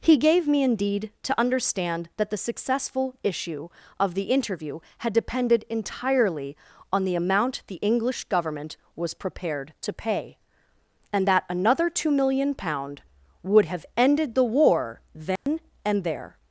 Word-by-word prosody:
He 320 -2 +8
gave 315 +4 +4
me, 290 -1 +4
indeed, 205 -4 0
to 265 -3 0
understand 190 -9 0
that 215 -1 -1
the 210 - -2
successful 260 +4 -2
issue 165 -4 -3 0.3
of 195 -3 +1
the 195 - -1
interview 190 - -1 0.2
had 235 -3 -2
depended 235 0 +2
entirely 220 - 0 0.3
on 195 -1 +1
the 185 -2 0
amount 195 +8 +1
the 190 - -8
English 235 +6 0
Government 155 -5 -3 0.2
was 170 0 -3
prepared 155 -6 -6
to 210 - -3
pay, 220 +1 -4 0.7
and 195 -1 +2
that 185 -1 +4
another 235 - +2
two 320 -3 +1
million 275 0 +2
pound 145 - -5 0.4
would 205 +2 +6
have 170 -1 -6
ended 275 +1 +3
the 260 -1 +5
war 220 - +3
then 190 - -3 0.2
and 205 -2 0
there. 160 -3 -5
210 Hz, 145 wpm, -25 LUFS, 175-260 Hz, 0.7 s, He